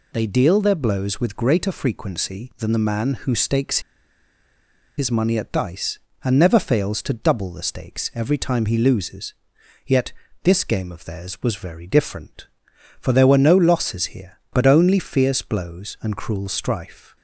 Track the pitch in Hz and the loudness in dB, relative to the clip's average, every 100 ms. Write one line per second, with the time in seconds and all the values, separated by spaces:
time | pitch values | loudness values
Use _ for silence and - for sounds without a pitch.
0 | _ 117 110 117 139 202 202 180 123 98 | _ -4 0 4 4 4 2 2 0 0
1 | 98 - 120 - 120 175 190 - 139 - | -4 -4 -6 -2 2 2 0 -2 -4 -4
2 | 101 87 - 95 123 _ 110 113 107 104 | -8 -8 -8 -8 -12 _ -2 0 0 0
3 | 123 131 - 117 - 139 139 - - _ | -2 -4 -2 -2 0 -2 -2 -8 -8 _
4 | _ _ _ _ _ _ _ _ _ - | _ _ _ _ _ _ _ _ _ -6
5 | 131 113 113 113 - 165 104 90 - - | -2 0 0 -2 -2 -4 -4 -8 -10 -10
6 | _ _ 131 131 180 196 - 113 98 110 | _ _ 0 4 6 4 4 0 0 -4
7 | - 120 165 123 95 82 - - 82 - | -4 -2 0 0 -4 -6 -8 -8 -12 -10
8 | - 117 117 147 - 123 110 113 123 117 | -8 -6 -4 -2 -2 -2 0 2 2 2
9 | - - - _ _ _ _ _ - 131 | -2 -12 -14 _ _ _ _ _ 0 0
10 | - - - - - 190 - 101 90 87 | 0 -14 -20 -2 2 2 0 -4 -4 -10
11 | - 82 92 - 123 - 87 82 87 143 | -12 -12 -12 -4 -2 -2 -8 -10 2 2
12 | - 82 78 - - _ _ _ - - | 2 -12 -14 -20 -20 _ _ _ -20 -6
13 | - 123 131 135 139 185 170 170 - - | 0 4 6 6 6 6 4 2 -2 -8
14 | - 95 90 _ _ - 127 147 180 196 | -10 -10 -16 _ _ 2 6 6 6 2
15 | - - 131 135 - 104 87 85 101 - | 0 0 0 -2 -4 -6 -6 -10 -14 -8
16 | 107 101 - 101 98 - - 98 82 - | -6 -4 -4 -4 -4 -6 -4 -6 -8 -20
17 | - _ | -20 _